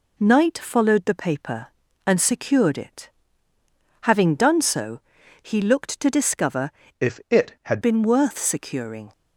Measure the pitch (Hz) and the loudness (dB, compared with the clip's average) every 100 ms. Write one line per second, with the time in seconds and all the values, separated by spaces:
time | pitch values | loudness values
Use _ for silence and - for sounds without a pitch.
0 | _ _ 208 262 330 - - 240 220 214 | _ _ 4 4 2 -2 -4 0 2 2
1 | 196 190 180 147 - 113 117 _ _ _ | 0 -4 -4 -6 -6 -10 -12 _ _ _
2 | - 185 - 247 - 269 185 135 - - | -2 0 0 -4 0 2 2 -2 -12 -18
3 | - _ _ _ _ _ _ _ _ _ | -20 _ _ _ _ _ _ _ _ _
4 | - 214 175 143 262 330 - 143 107 117 | 0 4 2 4 2 2 0 -4 -8 -12
5 | _ _ _ _ - 214 202 277 - - | _ _ _ _ -6 -2 2 0 -2 -4
6 | 277 294 - - 147 131 135 _ _ _ | -2 0 -2 -4 -4 -4 -6 _ _ _
7 | 123 - - 233 - _ - 107 240 220 | -4 -4 0 2 2 _ -6 -2 0 0
8 | 220 247 285 - - 156 - 139 117 110 | 2 2 0 -2 -6 -6 -8 -10 -8 -12
9 | 104 _ _ | -16 _ _